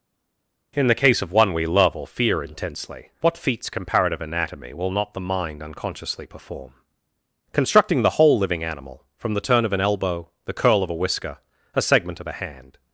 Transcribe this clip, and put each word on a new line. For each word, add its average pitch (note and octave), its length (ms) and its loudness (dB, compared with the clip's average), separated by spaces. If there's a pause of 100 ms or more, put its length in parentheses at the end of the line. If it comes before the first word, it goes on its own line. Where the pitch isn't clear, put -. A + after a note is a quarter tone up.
(760)
In C3+ 120 4
the A#2+ 80 4
case C3+ 260 4
of E2+ 80 -6
one G2+ 220 6
we E2 140 0
love F2 280 4
or D2+ 100 -8
fear G2 380 -2
intensely, - 680 -10 (100)
what E3 180 0
feats - 320 -4
comparative F#2 500 0
anatomy D#2 540 -6
will F2+ 160 -2
not G2+ 240 -2
the F#2+ 60 -6
mind F2+ 420 -4
unconsciously D#2 640 -8
perform? C#2+ 460 -14 (800)
Constructing C#3+ 500 4
the G2+ 80 4
whole D3 300 4
living F2 240 -2
animal C#2 400 -10 (120)
from G#2+ 180 -6
the G2+ 60 0
turn A#2+ 240 2
of G2+ 80 0
an F#2+ 80 0
elbow, F#2+ 500 -2 (160)
the - 60 -8
curl A2 300 2
of E2+ 80 -4
a E2+ 40 -2
whisker, E2 440 -4 (360)
a - 80 0
segment F2+ 360 0
of E2 80 -12
a D#2 60 -8
hand. C2+ 460 -12 (160)